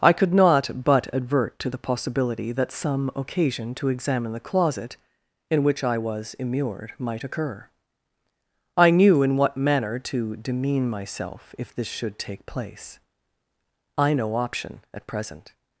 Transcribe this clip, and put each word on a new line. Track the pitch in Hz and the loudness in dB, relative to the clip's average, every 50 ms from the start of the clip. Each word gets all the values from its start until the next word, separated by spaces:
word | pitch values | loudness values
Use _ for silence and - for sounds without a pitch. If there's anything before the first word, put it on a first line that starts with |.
I | - 165 170 | 6 4 4
could | - 196 175 175 | 4 2 2 6
not | 196 190 180 156 139 - - - 127 127 | 6 6 8 6 4 2 -2 -8 -2 2
but | 143 143 127 - - - | 4 4 4 2 0 -4
advert | 131 127 120 143 139 113 - _ _ | -4 -2 0 0 0 0 0 _ _
to | - 131 | -6 -6
the | 120 | -6
possibility | - - - 127 120 - 139 120 135 127 120 117 110 107 113 | -6 -4 -4 -4 -2 -4 -4 -2 0 0 0 -2 -4 -6 -4
that | 120 127 131 - | -2 -2 -2 -2
some | - - - 151 139 135 139 131 - | -4 -4 -2 -2 0 0 -2 -2 -4
occasion | 135 131 - - 180 170 131 - - 110 117 120 | -6 -8 -4 -2 0 0 0 0 -4 -8 -8 -6
to | - 143 135 | -2 -2 -2
examine | 127 123 - 147 131 123 117 113 110 | -2 -2 -2 -2 -2 0 -2 -4 -6
the | 117 | -8
closet, | - - - 185 180 156 135 104 104 - - _ _ _ _ _ _ _ _ _ _ _ | -8 -2 0 2 2 2 0 -4 -8 -10 -14 _ _ _ _ _ _ _ _ _ _ _
in | 160 151 143 | 0 2 2
which | 143 139 - - | 2 0 0 0
I | 123 117 117 | -2 0 0
was | 113 113 107 107 107 - - - | -2 -4 -4 -6 -8 -10 -8 -6
immured, | 127 123 123 139 143 120 98 - 107 113 - | -4 -4 -2 -2 -2 -4 -4 -8 -10 -14 -10
might | - 131 120 117 117 - | -8 -6 -6 -4 -6 -8
occur. | - - 156 156 139 104 98 - _ _ _ _ _ _ _ _ _ _ _ _ _ _ _ _ _ _ _ _ _ _ | -8 -6 -4 -4 -4 -6 -10 -14 _ _ _ _ _ _ _ _ _ _ _ _ _ _ _ _ _ _ _ _ _ _
I | - 175 170 | 6 8 8
knew | 170 175 196 208 175 143 | 8 8 8 8 8 6
in | 135 135 135 | 4 2 4
what | 135 139 - - | 2 2 2 0
manner | 135 135 143 147 135 113 104 117 127 | 0 2 2 2 2 0 -2 -4 -6
to | 127 - - 123 113 107 107 | -6 -4 -4 -2 -2 -4 -6
demean | 104 110 131 127 127 131 139 139 135 127 120 | -6 -4 -4 -2 -2 0 0 0 0 0 0
myself | 113 101 98 - - - 95 87 - - - - - | -2 -4 -6 -8 -6 -6 -6 -8 -8 -14 -16 -16 -10
if | - 120 - _ | -10 -10 -8 _
this | - 117 | -6 -6
should | - - - 120 107 98 | -6 -6 -6 -6 -6 -6
take | - - - 98 - _ | -8 -10 -10 -10 -10 _
place. | - - 135 113 98 101 - - - - _ _ _ _ _ _ _ _ _ _ _ _ _ _ _ _ _ _ _ _ | -10 -8 -8 -8 -8 -12 -16 -18 -18 -18 _ _ _ _ _ _ _ _ _ _ _ _ _ _ _ _ _ _ _ _
I | - 143 147 151 | 0 2 2 2
no | 135 113 107 110 | 0 0 0 0
option | 117 123 120 - - - - - - _ _ - | -2 -2 -2 -4 -8 -8 -10 -12 -16 _ _ -16
at | - _ | -14 _
present. | - - 107 110 - 78 78 - - _ _ _ _ _ _ | -6 -6 -6 -6 -6 -12 -16 -18 -20 _ _ _ _ _ _